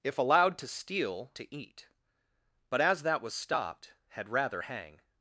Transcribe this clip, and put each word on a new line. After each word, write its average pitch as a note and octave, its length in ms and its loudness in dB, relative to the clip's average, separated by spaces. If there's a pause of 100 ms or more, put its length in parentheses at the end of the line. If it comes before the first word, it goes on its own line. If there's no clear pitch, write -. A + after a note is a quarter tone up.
If C#3 140 -2
allowed E3 400 6
to C3 100 -10
steal A#2+ 680 -6
to - 220 -14
eat, - 320 -16 (800)
but B2+ 100 2
as E3 220 4
that D#3 180 2
was A2+ 140 -8
stopped - 600 -4 (140)
had G2+ 200 -10
rather A#2 340 0
hang. F2 420 -12 (180)